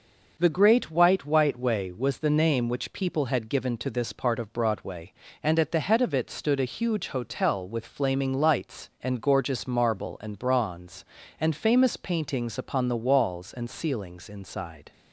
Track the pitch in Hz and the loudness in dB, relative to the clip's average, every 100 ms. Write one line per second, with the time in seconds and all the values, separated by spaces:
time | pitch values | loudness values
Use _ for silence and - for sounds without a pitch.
0 | _ _ _ _ 170 165 208 240 - 160 | _ _ _ _ 0 4 6 6 2 4
1 | 175 190 143 156 151 123 123 110 92 90 | 4 4 2 4 4 2 0 0 -2 -2
2 | 135 135 151 151 160 135 120 123 - - | -2 0 2 4 4 2 0 -2 -6 -4
3 | 180 165 127 127 110 139 123 120 131 113 | -2 0 0 -2 0 -2 0 -4 -4 -4
4 | 117 - 127 117 107 - 113 107 95 87 | -4 -2 -2 -2 -4 0 0 0 -4 -10
5 | 85 _ - - 143 160 156 160 139 226 | -12 _ -20 -4 0 2 2 0 2 0
6 | 233 139 - - 151 139 127 - 233 214 | 2 0 -2 -4 0 0 -2 -2 -2 -2
7 | - 135 - - 185 104 92 113 - - | -2 -6 -6 0 0 0 -2 -6 -6 -2
8 | 135 135 135 131 156 120 - - - _ | 0 2 0 2 2 2 -2 -16 -18 _
9 | 131 127 143 135 131 127 - 123 120 101 | -4 0 4 4 2 -4 -2 2 2 0
10 | 101 - 110 104 127 131 101 87 90 - | -6 -6 -10 -4 0 2 0 -6 -14 -18
11 | - - - - 160 156 220 247 254 - | -20 -20 -20 -2 -2 0 2 4 4 0
12 | - 170 151 127 120 120 - 135 123 120 | -4 -2 -2 -2 -2 -6 -2 0 0 0
13 | 117 135 104 87 90 - 120 - 160 120 | 2 2 2 -4 -10 -8 -8 -4 -4 -2
14 | 92 87 - 104 95 104 85 78 - _ | -6 -12 -12 -10 -8 -8 -8 -10 -20 _
15 | _ | _